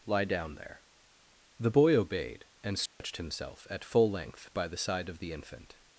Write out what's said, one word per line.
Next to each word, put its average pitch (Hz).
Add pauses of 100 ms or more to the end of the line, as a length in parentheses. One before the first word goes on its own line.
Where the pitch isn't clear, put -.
"Lie 101
down 85
there." - (760)
The 117
boy 147
obeyed, 90 (180)
and 98
stretched -
himself 73
at 98
full 113
length 85
by 90
the 85
side 90
of 82
the 82
infant. - (200)